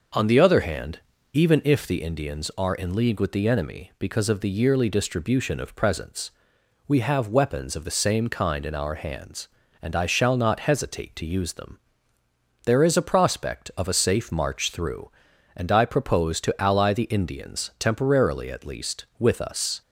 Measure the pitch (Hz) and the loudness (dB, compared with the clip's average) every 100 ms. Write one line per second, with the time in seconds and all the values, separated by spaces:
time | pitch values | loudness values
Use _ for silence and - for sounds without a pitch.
0 | _ - 107 123 180 170 85 69 65 - | _ -2 4 6 6 4 0 -6 -8 -12
1 | _ _ _ 147 170 147 147 143 - 92 | _ _ _ 2 4 4 4 0 0 -4
2 | 82 78 73 73 80 - 95 - 90 95 | -4 -6 -6 -6 -8 -4 -2 -2 -4 0
3 | 120 104 98 101 104 120 73 50 - _ | 0 2 0 2 2 2 0 -10 -18 _
4 | 98 - 104 101 101 98 123 135 117 101 | -4 -2 0 0 0 2 2 2 2 0
5 | - - 82 127 - 76 64 - 107 90 | -2 -4 0 0 0 -6 -6 0 0 0
6 | 50 - - _ _ _ _ _ - 139 | -8 -12 -12 _ _ _ _ _ 0 0
7 | 113 139 107 120 139 69 67 82 76 - | 2 0 2 0 0 -2 -6 -8 -6 -2
8 | 104 110 113 - 92 73 73 76 73 78 | 0 0 0 -2 -2 -2 -4 -4 -6 -6
9 | 80 60 - - - _ _ _ 85 85 | -8 -10 -12 -14 -16 _ _ _ -4 -2
10 | 87 - 123 127 113 - - 147 - - | 0 2 2 2 2 0 0 0 -2 -10
11 | - - 80 92 87 - - - _ _ | -12 -10 -4 -2 -2 -8 -16 -20 _ _
12 | _ _ _ _ _ _ - 123 165 170 | _ _ _ _ _ _ 2 4 6 4
13 | - 190 180 - 65 58 - - 92 - | 2 2 2 0 -6 -8 -10 -6 -2 0
14 | - 104 - 80 71 69 - - 82 55 | 2 0 0 -2 -2 -2 -6 -4 -6 -6
15 | - _ _ _ _ - 87 104 117 143 | -12 _ _ _ _ -10 2 4 4 0
16 | - 95 82 80 - - 98 98 101 101 | 2 2 2 -2 -4 0 2 4 2 2
17 | 110 107 90 67 50 - - _ 113 113 | 0 0 -2 -6 -10 -10 -10 _ -2 0
18 | 135 139 98 67 64 64 71 62 - - | 2 4 2 0 -8 -10 -10 -10 -8 -10
19 | - _ 113 - - - - - _ | -14 _ 2 2 -6 -6 -6 -6 _